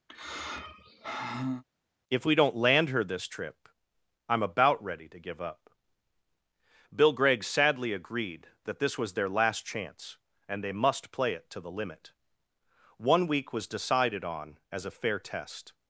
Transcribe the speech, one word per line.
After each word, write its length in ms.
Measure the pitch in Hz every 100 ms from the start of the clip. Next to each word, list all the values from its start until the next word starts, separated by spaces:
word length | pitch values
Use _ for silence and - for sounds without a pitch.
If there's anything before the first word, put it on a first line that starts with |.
| _ - - - - - 640 - - - - - 131 123 131 127 _ _ _ _ _
If 140 | 127
we 120 | 160 156
don't 200 | 139 117
land 340 | 123 139 160
her 140 | 127
this 220 | 95 92 -
trip, 420 | - 80 - _ _ _ _ _ _ -
I'm 140 | 117
about 400 | 101 87 135 139
ready 260 | 101 82 80
to 100 | 90
give 240 | 90 82
up." 280 | 85 78 _ _ _ _ _ _ _ _ _ _ _ _ _
Bill 180 | 104 151
Gregg 300 | 123 135 123
sadly 500 | - - 147 135 120
agreed 540 | 98 85 117 104 80 - _
that 140 | - -
this 180 | 139 -
was 180 | 110
their 140 | 92 98
last 380 | 101 113 107 -
chance 520 | 113 87 - - - _ _ -
and 140 | 101
they 100 | 98
must 380 | 98 131 - -
play 240 | - 123
it 160 | 82 _
to 100 | 104
the 120 | 85
limit. 400 | 95 101 78 - _ _ _ _ _ _ _ _ _
One 280 | 113 170 175
week 260 | 147 127
was 140 | 120 -
decided 580 | 104 - 131 123 101
on 340 | 87 80 76 76 _
as 160 | 95 92
a 60 |
fair 260 | - 117 101
test. 540 | - 95 73 - - _